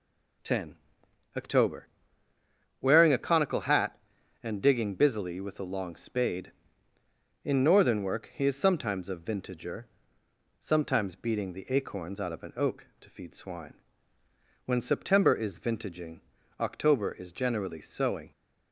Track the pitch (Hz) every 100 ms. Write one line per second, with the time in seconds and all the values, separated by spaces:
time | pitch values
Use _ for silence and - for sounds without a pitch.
0 | _ _ _ _ - 117 80 - _ _
1 | _ _ _ 131 - 135 110 71 - _
2 | _ _ _ _ _ _ _ _ 131 156
3 | 165 131 - 165 147 113 127 143 104 _
4 | _ _ _ _ 113 104 127 123 107 92
5 | 143 110 90 90 98 - 92 95 90 82
6 | - 127 120 90 90 _ _ _ _ _
7 | _ _ _ _ 151 139 135 202 143 107
8 | 98 107 - - 139 135 196 175 110 98
9 | 90 87 82 104 - 85 90 95 120 _
10 | _ _ _ _ _ _ - 156 143 123
11 | 98 - 117 107 95 87 - 135 135 98
12 | 85 98 92 82 87 - 139 - - _
13 | - - 85 - - 87 76 - _ _
14 | _ _ _ _ _ _ - 123 - 139
15 | - 202 160 113 107 87 120 113 101 90
16 | 85 82 _ _ _ _ 113 - 151 135
17 | 98 - 90 - 127 113 95 80 - -
18 | 135 90 78 _ _ _ _